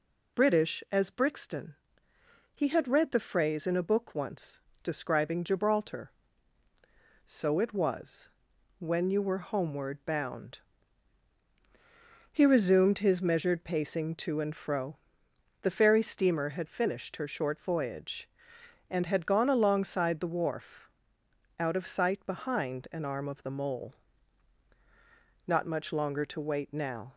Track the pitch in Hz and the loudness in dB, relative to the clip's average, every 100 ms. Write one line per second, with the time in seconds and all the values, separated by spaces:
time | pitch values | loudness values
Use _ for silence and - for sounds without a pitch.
0 | _ _ _ - 269 170 156 - - 196 | _ _ _ 2 6 6 2 -4 -2 0
1 | 190 - 277 - - 147 160 - _ _ | 0 0 0 0 -8 -8 -10 -18 _ _
2 | _ _ _ _ _ _ 285 320 254 277 | _ _ _ _ _ _ 2 2 2 2
3 | 320 233 - 180 156 156 180 180 170 220 | 2 0 0 0 0 0 0 -2 2 0
4 | - 151 131 - - - _ _ - 151 | 0 -6 -6 -8 -18 -20 _ _ -8 -6
5 | - 156 151 175 170 190 208 214 - 123 | 0 0 2 -2 -2 0 2 0 -2 -12
6 | - _ _ _ _ _ _ _ _ _ | -12 _ _ _ _ _ _ _ _ _
7 | _ _ - - 151 156 220 208 151 - | _ _ -20 -4 0 0 0 0 0 -2
8 | - - - _ _ _ _ _ 165 170 | -10 -18 -20 _ _ _ _ _ -2 0
9 | 185 196 196 185 170 208 165 143 135 139 | 2 0 0 -4 -2 -2 -2 -2 -6 -6
10 | - 156 131 120 123 - _ _ _ _ | -4 -2 -2 -8 -14 -20 _ _ _ _
11 | _ _ _ _ _ _ _ _ _ - | _ _ _ _ _ _ _ _ _ -20
12 | - - _ - 285 262 185 190 190 202 | -20 -20 _ 4 6 8 8 6 6 4
13 | 202 185 180 165 180 175 - 165 147 165 | 2 2 2 2 2 -2 -2 -4 -2 -4
14 | 156 160 - 151 151 151 - 143 135 - | -4 -4 -4 -2 -4 -6 -4 -4 -4 -10
15 | _ _ _ _ _ _ 190 - 214 220 | _ _ _ _ _ _ -4 4 6 6
16 | 220 - 185 165 143 139 156 - 233 120 | 2 0 2 2 -2 -4 -8 -2 -2 -2
17 | - - 147 - 147 151 - 170 127 82 | -10 -8 -8 -2 -2 -2 -2 -2 -2 -6
18 | 76 - - _ - - - _ _ 180 | -10 -12 -14 _ -20 -20 -20 _ _ -2
19 | 170 190 165 202 254 262 208 196 190 190 | 0 -2 2 2 4 4 4 2 0 0
20 | 170 165 175 170 165 113 - - - _ | 0 0 -2 0 -2 -2 -12 -20 -20 _
21 | _ _ _ _ _ - 165 180 180 - | _ _ _ _ _ -4 -2 -2 -4 0
22 | 180 196 - 180 - 240 131 127 - 160 | 0 0 -6 -6 -2 -2 -2 -6 -8 -6
23 | 147 135 143 139 131 139 143 123 120 - | -4 -4 -4 -6 -8 -4 -4 -4 -8 -16
24 | _ _ _ _ _ _ _ _ _ _ | _ _ _ _ _ _ _ _ _ _
25 | _ - _ _ - 165 - 160 - 156 | _ -20 _ _ -2 -2 0 -4 -2 -2
26 | 147 143 147 - 151 147 - 147 143 117 | -2 -2 -4 -4 -4 -4 -4 -6 -6 -6
27 | 120 | -10